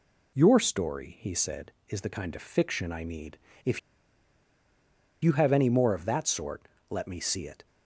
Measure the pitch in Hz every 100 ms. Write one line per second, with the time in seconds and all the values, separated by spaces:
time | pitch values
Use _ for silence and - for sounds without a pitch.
0 | _ _ _ 131 170 254 - - 82 71
1 | 71 - 107 87 - 71 71 _ _ 101
2 | 104 - 87 - - - 165 - 87 82
3 | 82 80 76 - _ - - - _ _
4 | _ _ _ _ _ _ _ _ _ _
5 | _ _ 165 143 147 139 127 123 123 92
6 | 92 139 - - 73 73 _ _ _ 98
7 | - 87 - 98 73 - - _